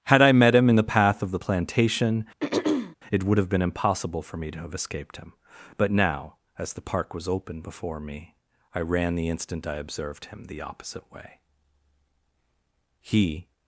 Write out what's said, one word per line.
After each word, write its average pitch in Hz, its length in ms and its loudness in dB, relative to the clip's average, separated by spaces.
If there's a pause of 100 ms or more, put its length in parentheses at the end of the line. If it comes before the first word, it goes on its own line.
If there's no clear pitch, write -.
Had 135 160 6
I 139 100 8
met 120 240 8
him 123 140 6
in 120 80 6
the 110 80 6
path 104 400 2
of 95 80 -4
the 92 80 -4
plantation, 110 880 0 (880)
it 95 120 0
would 101 140 2
have 95 120 0
been 92 140 0
impossible 87 600 -2
for - 140 -14
me 78 140 -8
to 80 80 -14
have 80 160 -12
escaped - 420 -10
him; 80 180 -18 (440)
but 104 140 0
now, 78 460 0 (200)
as - 160 -8
the - 80 -12
park - 320 -6
was 87 140 -8
open 90 320 -6
before 80 400 -10
me, 76 360 -14 (380)
I 85 60 -4
ran 87 360 0
the 82 120 -2
instant 82 400 -6
I 76 80 -6
observed 73 500 -10
him 71 200 -18
the 76 160 -12
opposite - 500 -16
way. - 280 -20 (1600)
He 87 480 -2 (180)